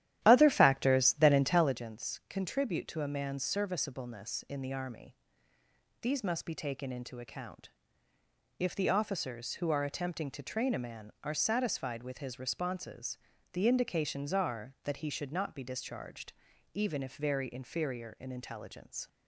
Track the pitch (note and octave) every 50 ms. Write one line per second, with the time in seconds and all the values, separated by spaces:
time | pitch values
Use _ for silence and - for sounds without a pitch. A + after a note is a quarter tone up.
0 | _ _ _ _ - G#3 B3 A#3+ D4+ D4 - - E3 C#3 C3+ - - C3+ C3 C3
1 | B2+ - - - D3+ D3 C#3+ C#3 C#3 - - F3 E3 C#3+ B2+ - A#2+ A2+ A2 -
2 | - - - - _ _ - F#3+ F#3+ - - C4+ C#4 A3+ F#3 D3+ - - - D#3+
3 | D3 C#3+ C#3+ C#3+ C#3 C#3 C#3 C#3 - - - G3+ G#3 F#3 F#3 - - C#3 B2+ C3
4 | B2 A#2+ A#2 G2+ G#2 - - - - - C#3+ C#3 C3 C3 C3+ C3+ C3 C3 A#2 -
5 | - C3+ - _ _ _ _ _ _ _ _ _ _ _ _ _ _ _ _ _
6 | - A#3+ C#4+ B3+ - F#3+ E3+ D#3+ - - D#3+ - - D3 C#3 - C#3+ C3 B2+ B2
7 | B2 - C3+ A#2+ A#2+ - - C#3 B2 G#2 - - - - _ _ _ _ _ _
8 | _ _ _ _ _ _ _ _ _ _ _ _ F3 F3+ - - G3 C3+ F3 G#3
9 | A3 - - - - C3+ A#2+ A#2 A#2+ - - - F3 E3 D#3 C#3+ C#3+ C#3+ - -
10 | F3+ F3+ E3 - D#3 C#3 - - C3 - - A3 B3 C4+ G#3+ C3 A#2+ A#2+ A#2 A2
11 | G#2 G#2 _ _ - D3 D#3 - - - A3 B3 C4 A3 - - - B2+ A#2 A#2
12 | A#2+ B2+ C3 - C#3+ C3 B2 - C3 - - - F3+ F3+ F#3 F3+ - A2+ - -
13 | B2 - - - _ _ _ _ _ _ - F3 F#3+ A3+ B3+ B3 A#3+ - - E3
14 | D3+ - - C#3 C#3 C#3+ F3 G3 F3+ C3+ A#2+ A2 G#2+ B2+ - _ _ - C#3 -
15 | - D3+ - - D3 C3 D3 F3+ G3 - - C#3+ B2+ B2+ B2+ - - - B2 A2+
16 | A2 F#2 - - - - - _ _ _ - _ _ _ _ G3+ G#3+ F#3+ D3+ C#3
17 | C3+ B2+ - - D3 D3 C#3+ C3+ C3+ - - C3 C3 - - E3 D#3 C#3 B2+ A#2+
18 | A#2 A2+ - _ - C3 B2+ B2 - - A#2+ G#2+ G#2+ G2+ - - - - - -
19 | - - _ _ _